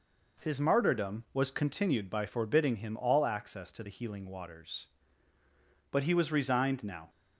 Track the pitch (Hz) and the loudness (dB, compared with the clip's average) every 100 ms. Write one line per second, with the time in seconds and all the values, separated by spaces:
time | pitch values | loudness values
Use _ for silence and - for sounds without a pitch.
0 | _ _ _ _ 156 135 147 214 202 113 | _ _ _ _ -4 0 4 4 4 2
1 | 98 107 - 135 135 - 147 - 202 123 | -2 -4 -4 0 0 0 -2 2 2 2
2 | 95 107 104 120 107 151 151 110 110 110 | 0 -4 -2 -2 2 4 4 -2 -4 -4
3 | 123 139 120 104 - 101 87 - 101 - | 2 4 2 -2 -6 -10 -10 -10 -12 -8
4 | 117 101 95 95 85 82 80 - - _ | -8 -6 -8 -10 -12 -14 -12 -12 -12 _
5 | _ _ _ _ _ _ _ _ _ 139 | _ _ _ _ _ _ _ _ _ -2
6 | 143 175 147 151 131 123 135 135 104 85 | 2 2 2 0 2 2 2 0 -4 -10
7 | 80 _ _ | -14 _ _